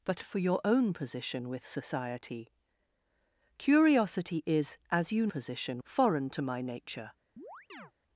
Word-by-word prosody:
but 185 -2 -2
for 200 - -5
your 185 0 +1
own 225 -1 +4
position 125 -4 -5
with 130 0 -8
Society. 120 -2 -6 1.1
Curiosity 225 - +4
is, 155 -3 0
as 170 +3 +1
you 225 0 +2
position, 125 - -5
foreign 155 - +2
to 150 - -4
my 125 -2 -3
nature. 125 -1 -8
160 Hz, 120 wpm, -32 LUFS, 125-205 Hz, 1.1 s, own